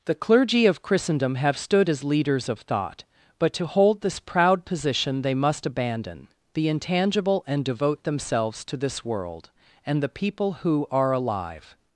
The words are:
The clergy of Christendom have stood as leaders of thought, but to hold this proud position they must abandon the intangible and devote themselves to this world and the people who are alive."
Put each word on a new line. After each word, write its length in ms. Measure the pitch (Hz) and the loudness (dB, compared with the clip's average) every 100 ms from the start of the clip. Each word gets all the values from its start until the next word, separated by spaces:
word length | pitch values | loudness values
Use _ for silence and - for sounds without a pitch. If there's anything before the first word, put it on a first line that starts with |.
The 100 | - | -4
clergy 500 | 156 - 233 262 240 | -4 4 4 6 4
of 160 | 220 165 | 4 2
Christendom 540 | - 185 - 151 131 | 0 0 2 0 0
have 240 | 127 143 135 | 2 0 0
stood 280 | - 202 185 | 2 2 4
as 160 | 139 | 0
leaders 460 | 143 147 143 135 127 | 0 0 2 0 -2
of 120 | 107 | -8
thought, 420 | - 110 92 - - _ _ _ | -2 -4 -4 -10 -20 _ _ _
but 160 | 160 | -2
to 140 | - 170 | -2 -2
hold 340 | 196 202 208 | 4 4 4
this 180 | 196 - | -4 -6
proud 460 | - 180 175 185 | -4 2 4 2
position 560 | - 170 143 123 147 135 | -2 -4 -2 -2 -2 -2
they 140 | 135 | -2
must 320 | 131 143 147 - | 0 0 0 -4
abandon 600 | 123 123 113 98 78 67 _ _ | -4 -4 -4 -8 -12 -18 _ _
the 140 | - 156 | -4 -2
intangible 720 | 156 - 180 196 208 185 196 | -2 -2 0 0 0 0 -2
and 180 | - 143 | -2 -2
devote 400 | 135 117 143 147 | -2 -2 -2 -2
themselves 640 | - 147 - 120 110 - | -4 -4 -2 -2 -2 -6
to 120 | - 135 | -10 -6
this 280 | 135 - | -6 -6
world 460 | 117 107 87 82 - _ _ _ | -6 -6 -6 -12 -18 _ _ _
and 160 | - 147 | -4 -2
the 80 | 139 | -2
people 440 | - 202 - 202 160 | -4 -6 -2 -4 -2
who 220 | 175 151 143 | 0 0 0
are 220 | 135 135 | 0 2
alive." 640 | 131 120 101 85 80 - - _ | 0 -2 -4 -6 -12 -18 -20 _